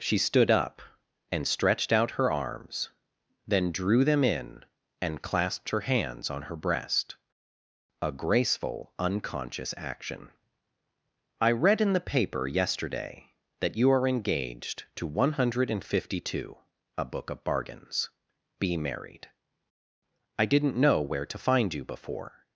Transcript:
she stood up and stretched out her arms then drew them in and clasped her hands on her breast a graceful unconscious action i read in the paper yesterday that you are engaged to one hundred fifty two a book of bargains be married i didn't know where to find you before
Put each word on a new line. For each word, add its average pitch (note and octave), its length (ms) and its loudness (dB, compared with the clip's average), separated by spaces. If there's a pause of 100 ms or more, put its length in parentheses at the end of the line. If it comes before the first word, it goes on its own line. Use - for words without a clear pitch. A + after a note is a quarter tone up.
she - 140 0
stood - 320 4
up - 320 2 (500)
and D2+ 160 -2
stretched - 440 2
out A2+ 260 2
her B2+ 140 2
arms - 580 -4 (560)
then F#2 260 2
drew G2+ 320 4
them D3 200 4
in B1+ 420 -2 (340)
and D#2+ 220 -2
clasped - 480 -2
her A2 120 -2
hands F2 500 -4
on C#2+ 120 -6
her E2+ 120 -8
breast D#2+ 640 -4 (840)
a D#2 100 0
graceful C#2+ 880 -2
unconscious D2+ 800 -4
action - 540 -10 (1080)
i A#2 100 6
read F#3 300 4
in G3+ 120 2
the F#3 60 2
paper F2+ 480 0
yesterday C2+ 880 -4 (240)
that F2 160 -2
you B2 160 4
are C3 160 2
engaged D2+ 760 -4 (100)
to - 100 -4
one G2+ 280 2
hundred B2 500 0
fifty - 460 -2
two G#1+ 280 -6 (400)
a D#2+ 80 0
book C2 240 -6
of D2+ 140 -8
bargains B1+ 680 -4 (480)
be F2 200 0
married G#1+ 520 -6 (1080)
i A2+ 120 2
didn't C3 340 2
know C3 180 6
where C#2+ 280 -2
to - 100 -10
find A#2 380 2
you C2+ 100 -4
before - 680 -10